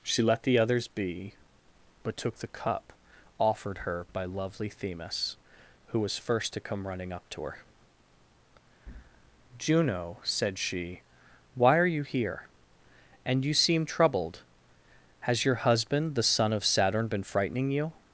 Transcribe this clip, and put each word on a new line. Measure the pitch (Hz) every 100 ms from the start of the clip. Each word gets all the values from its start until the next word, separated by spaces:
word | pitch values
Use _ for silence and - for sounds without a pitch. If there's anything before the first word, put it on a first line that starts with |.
She | - -
let | 113 113
the | 135 123
others | 113 123 117
be, | - 92 87 98 - - _ _ _ - _
but | 117 -
took | 120 -
the | -
cup | - - 98 - - _ - - -
offered | 110 107 101 98
her | - 87 90
by | 95
lovely | 92 95 95 - 107
Themis, | - 101 85 80 - - - - - - - -
who | 113
was | 101
first | - - 113 -
to | 107
come | - 101 98
running | 92 90
up | 90 _
to | -
her. | 73 - - _ _ _ _ _ _ _ _ - _ _ - - - - - - - 120
"Juno," | - 165 151 90 85 87
said | - - 107 95
she, | - 95 87 90 _ - - - _
"why | 127 123 160
are | 180
you | 156
here? | 143 131 104 - - _ _ - - - - -
And | - 131
you | 135
seem | 151 - 165 156
troubled, | - 160 104 82 - - _ _ - _ - - _
has | - 120
your | 135 117
husband | 131 117 - 147 160
the | 131
son | - - 107
of | 107
Saturn | - - 98 107 113
been | 104
frightening | 95 101 95 123 135
you?" | 139 156 - _